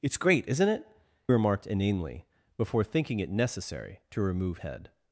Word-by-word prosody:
"It's 140 - 0
great, 180 -2 +4
isn't 190 +10 +4
it!" 215 0 -1 0.4
remarked 105 -5 +3
inanely, 100 -5 -2 0.3
before 110 -2 +1
thinking 150 -9 -1
it 95 - -3
necessary 110 -1 -3
to - - -4
remove 90 -2 -1
head. - - -11
105 Hz, 150 wpm, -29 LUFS, 95-130 Hz, 0.4 s, great